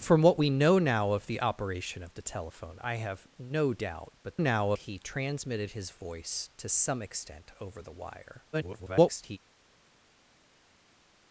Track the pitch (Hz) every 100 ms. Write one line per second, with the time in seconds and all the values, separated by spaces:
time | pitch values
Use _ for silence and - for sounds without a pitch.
0 | - 160 160 151 147 135 151 190 156 113
1 | 104 101 - 110 120 - 101 90 - 95
2 | 87 - - 104 82 - 85 90 120 113
3 | 107 95 - - 127 151 147 113 101 80
4 | 82 _ - - 151 113 101 104 - 98
5 | - 139 135 143 131 113 104 110 90 -
6 | 87 85 - - - - - - - 127
7 | 104 - - 76 - - 101 - 78 85
8 | 87 - - - _ 156 90 101 87 98
9 | 175 - - 101 _ _ _ _ _ _
10 | _ _ _ _ _ _ _ _ _ _
11 | _ _ _